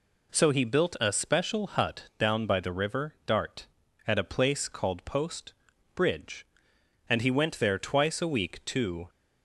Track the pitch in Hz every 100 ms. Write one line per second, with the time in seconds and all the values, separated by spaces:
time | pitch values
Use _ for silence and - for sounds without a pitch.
0 | _ _ _ - 160 139 117 143 170 -
1 | 107 - - 156 - 220 202 - 92 -
2 | - _ 110 110 107 95 90 90 104 131
3 | 151 _ - 110 80 - - _ _ _
4 | - 104 90 - 131 143 - - 98 90
5 | - 139 160 - - _ _ _ _ -
6 | 180 80 - - - _ _ _ _ _
7 | _ 117 127 131 160 - 107 98 - 139
8 | 151 - 170 135 87 - - 135 104 85
9 | 85 _ _ _